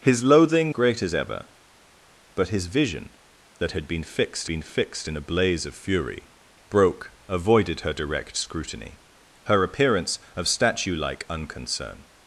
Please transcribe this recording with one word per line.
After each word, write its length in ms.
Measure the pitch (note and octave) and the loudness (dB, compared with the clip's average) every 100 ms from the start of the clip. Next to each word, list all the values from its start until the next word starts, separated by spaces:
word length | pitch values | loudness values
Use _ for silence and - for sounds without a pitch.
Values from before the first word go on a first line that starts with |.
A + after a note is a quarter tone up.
His 220 | C3+ A#2+ | 4 4
loathing 520 | B2+ D3+ E3 D#3+ D#3+ | 8 8 8 4 2
great 340 | C#3+ B2 A2+ | 2 2 2
as 120 | F#2 | -2
ever; 340 | D#2+ A#1 G1+ - - _ _ _ _ _ _ _ | -2 -2 -8 -12 -20 _ _ _ _ _ _ _
but 160 | - F2+ | -4 0
his 160 | G2+ F2 | -2 0
vision, 500 | B2+ C#3 C#2+ - - _ _ _ _ | 0 0 -2 -12 -20 _ _ _ _
that 120 | E2+ | -4
had 160 | E2+ D2 | -4 -4
been 160 | E2 | -6
fixed 460 | E2 - A#2+ - - | -4 -2 -2 -4 -6
been 160 | D#2+ | -6
fixed 460 | - - - - - | -4 -4 -4 -6 -8
in 80 | D#2 | -8
a 100 | C#2+ | -4
blaze 380 | E2+ F#2 E2+ | 0 2 0
of 100 | D2 | -4
fury, 540 | - - F#2 B1+ G1+ - _ _ _ _ | -10 -2 -2 -2 -10 -16 _ _ _ _
broke, 420 | G#2 F#2 F2 - - - | 4 4 2 -14 -18 -6
avoided 540 | F#2 F2+ A2+ F2+ D#2+ | -4 4 4 4 -4
her 120 | E2 | -6
direct 440 | D2+ D2 D2 - - | -6 -4 -6 -6 -10
scrutiny, 640 | - D#2+ D2 - - - _ _ _ _ - | -8 -8 -8 -12 -16 -18 _ _ _ _ 0
her 180 | G#2 | 2
appearance 540 | F2+ - C#3 G2+ - - - - | 2 2 2 2 0 -8 -10 -6
of 100 | E2+ | -4
statue 480 | - A#2 - G2 | 2 2 2 -4
like 300 | E2+ C#2 C2+ - | -2 -4 -6 -8
unconcern. 760 | D#2+ D2 - - - A1+ G1+ - _ | -8 -8 -10 -8 -8 -8 -14 -20 _